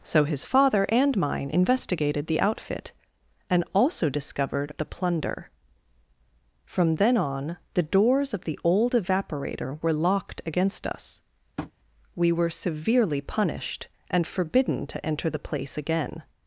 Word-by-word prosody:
So 155 -2 +4
his 145 -2 -1
father 260 -7 +4
and 265 +5 +4
mine 145 -6 -1
investigated 165 - +1
the 160 -1 +1
outfit 215 +2 -2 0.6
and 180 -2 +3
also 200 - +3
discovered 140 +1 -2
the 155 - -2
plunder. 175 -4 -3 1.2
From 165 -3 +1
then 230 +8 +4
on 145 -1 -2 0.2
the 180 - +4
doors 235 - +3
of 195 - -4
the 155 - -5
old 210 +9 +3
evaporator 175 - -2
were 165 -1 +2
locked 180 +5 0
against 180 +5 -1
us. - - -4 0.9
We 170 -1 +3
were 170 0 +1
severely 165 - +1
punished 210 +8 -3 0.2
and 175 -2 +2
forbidden 185 - 0
to - - -7
enter 155 +1 -1
the 155 -1 -4
place 140 -1 -6
again. 155 -1 -2
170 Hz, 135 wpm, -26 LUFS, 150-200 Hz, 1.2 s, So